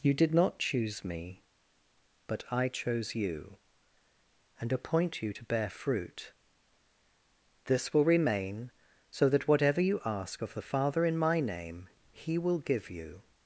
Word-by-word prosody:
You 140 -1 +4
did 160 +3 +3
not 170 +3 +4
choose 110 -7 -1
me, 90 +1 -8 0.8
but - - -5
I 125 +1 +1
chose 120 -3 -3
you 90 -9 -5 1.0
and 115 +1 -5
appoint 165 +6 0
you 110 -2 -3
to 110 - -11
bear 110 -2 -1
fruit - - -5 1.4
this 130 -1 +1
will 150 - +6
remain, 120 - +2 0.4
so 140 - +4
that 140 +1 +2
whatever 145 +1 +5
you 190 +3 +2
ask 100 -5 -5
of - - -7
the - - -6
Father 140 +4 0
in 165 -1 +1
my 165 +1 +3
name 85 - -6 0.2
he 165 +1 -3
will 175 0 +1
give 135 -7 -2
you." 80 -3 -12
125 Hz, 145 wpm, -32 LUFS, 100-160 Hz, 1.4 s, will